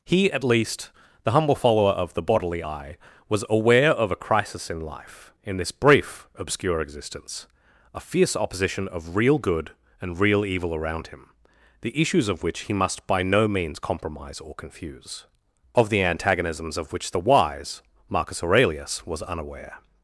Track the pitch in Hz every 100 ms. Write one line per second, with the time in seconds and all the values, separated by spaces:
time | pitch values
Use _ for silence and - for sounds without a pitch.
0 | - 180 196 135 131 117 110 - - _
1 | _ _ - 131 151 135 127 110 98 90
2 | 87 - 82 92 87 85 80 73 71 85
3 | - _ _ 107 110 110 113 120 151 117
4 | 107 92 - 107 104 - - 82 78 71
5 | - - - _ 107 95 87 - 135 131
6 | - - - - - - 95 82 73 73
7 | - - - - - _ _ _ _ -
8 | - 165 180 - 107 92 92 - 95 90
9 | 82 92 123 147 104 82 76 _ _ _
10 | 92 85 104 101 104 92 85 80 80 82
11 | 76 71 65 _ _ _ _ _ 120 139
12 | 160 180 104 87 85 - - 101 90 -
13 | - 95 92 101 110 98 82 71 - 87
14 | 82 76 71 73 76 - 76 - 82 65
15 | - - - _ _ _ _ - 107 107
16 | 90 82 101 90 85 78 80 80 80 90
17 | - 92 92 135 78 71 73 - _ _
18 | _ 90 78 - 85 107 110 73 71 -
19 | - 85 90 82 73 69 64 - _ _